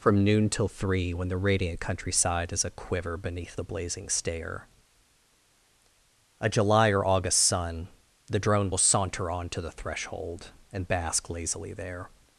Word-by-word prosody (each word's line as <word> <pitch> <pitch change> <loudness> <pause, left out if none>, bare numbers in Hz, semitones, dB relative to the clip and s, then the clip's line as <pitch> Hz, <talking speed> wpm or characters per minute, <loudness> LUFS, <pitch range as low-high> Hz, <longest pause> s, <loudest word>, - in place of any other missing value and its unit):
From 100 -2 +5
noon 105 +1 +4
till 100 -1 0
three, 95 -3 -2
when 90 +1 -5
the 90 0 -3
radiant 95 -3 0
countryside 90 -2 0
is - - +2
a - - -6
quiver 85 -1 -6
beneath 90 -2 -9
the - - -6
blazing 85 0 -7
stare 80 0 -3 1.7
a - - +1
July 110 +2 +5
or 100 -1 +2
August 95 -2 +4
sun, 85 -3 +3 0.4
the 105 - -2
drone 100 -2 +2
will 95 - -4
saunter 95 -1 +4
on 85 0 -6
to - - -6
the - - -9
threshold, 85 0 -9 0.2
and 95 -3 -7
bask 85 -4 0
lazily 85 -1 -5
there. 90 0 -11
90 Hz, 155 wpm, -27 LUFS, 85-100 Hz, 1.7 s, From